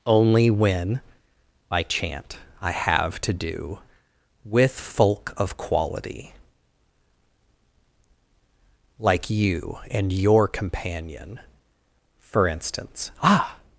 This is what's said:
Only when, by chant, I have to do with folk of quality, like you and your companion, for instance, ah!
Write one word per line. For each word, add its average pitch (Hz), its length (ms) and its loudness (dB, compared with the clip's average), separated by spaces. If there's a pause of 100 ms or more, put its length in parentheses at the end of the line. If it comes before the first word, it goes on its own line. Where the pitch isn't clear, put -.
Only 113 440 6
when, 101 520 0 (680)
by 87 140 -2
chant, - 540 -8 (240)
I 90 100 -4
have 82 500 -2
to - 120 -2
do 82 460 -8 (640)
with 120 280 2
folk - 680 0
of 98 200 -4
quality, - 760 -4 (2750)
like 98 300 0
you 101 480 0 (120)
and 98 220 -2
your 101 360 4
companion, 85 920 -8 (840)
for 95 260 0
instance, - 640 -8 (100)
ah! - 380 2 (180)